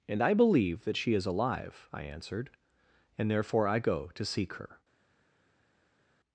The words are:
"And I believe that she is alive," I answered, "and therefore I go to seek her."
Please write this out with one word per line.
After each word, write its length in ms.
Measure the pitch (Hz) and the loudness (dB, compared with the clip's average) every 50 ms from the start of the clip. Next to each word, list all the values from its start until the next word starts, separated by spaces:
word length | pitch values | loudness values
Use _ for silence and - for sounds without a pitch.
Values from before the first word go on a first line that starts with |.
| _ | _
"And 140 | - 107 107 | -6 -2 0
I 120 | 117 156 214 | 2 2 6
believe 520 | 208 240 226 196 135 101 87 85 - - | 6 6 6 6 4 4 2 -2 -4 -4
that 120 | 107 104 | -4 -4
she 160 | - - 123 110 | -2 0 2 0
is 120 | 98 92 | 2 2
alive," 640 | 95 87 95 117 127 104 - - 85 - - - _ - | 0 0 0 0 0 -2 -4 -8 -12 -14 -20 -18 _ -12
I 100 | - 73 | -10 -10
answered, 460 | 73 73 82 - - - 104 131 - - _ _ _ _ _ _ _ _ _ _ _ _ - | -10 -12 -12 -10 -8 -8 -8 -8 -10 -14 _ _ _ _ _ _ _ _ _ _ _ _ -2
"and 100 | 110 107 | 0 2
therefore 380 | 107 107 107 - - 113 107 | 2 2 0 2 2 2 2
I 100 | 98 104 | 2 0
go 300 | 120 120 113 92 73 69 80 - | 0 0 0 -2 -2 -4 -10 -8
to 100 | - 107 | -8 -6
seek 280 | - - 110 98 - - | -4 -2 -4 -4 -4 -6
her." 260 | - - - - _ _ _ _ _ _ _ _ _ _ _ _ _ _ _ _ _ _ _ _ _ _ _ _ _ _ _ _ _ _ _ | -14 -16 -18 -20 _ _ _ _ _ _ _ _ _ _ _ _ _ _ _ _ _ _ _ _ _ _ _ _ _ _ _ _ _ _ _